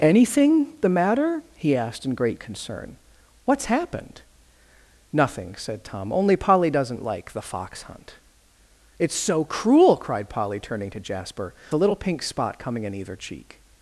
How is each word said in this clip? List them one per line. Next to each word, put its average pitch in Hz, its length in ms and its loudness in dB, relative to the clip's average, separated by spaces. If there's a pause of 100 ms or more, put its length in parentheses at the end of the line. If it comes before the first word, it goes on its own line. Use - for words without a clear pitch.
"Anything 277 800 6
the 196 80 2
matter?" 240 540 0 (100)
he 147 220 0
asked 120 320 -4
in 127 80 -2
great 117 240 -2
concern. - 580 -12 (480)
"What's 277 200 2
happened?" - 580 -4 (880)
"Nothing," 101 420 0
said - 280 -10
Tom, 101 280 -8
"only 190 240 4
Polly 180 360 4
doesn't 123 340 -2
like 98 280 -6
the 107 80 -8
fox - 420 -10
hunt." - 320 -20 (840)
"It's 170 160 0
so 160 320 0
cruel," 277 520 6
cried 104 300 -4
Polly, 104 320 -4
turning 101 300 -8
to 104 100 -12
Jasper, 92 540 -10 (200)
a 156 40 0
little 202 200 2
pink 175 260 -4
spot - 380 -6
coming 117 240 -6
in 98 100 -8
either 95 220 -10
cheek. - 440 -16 (200)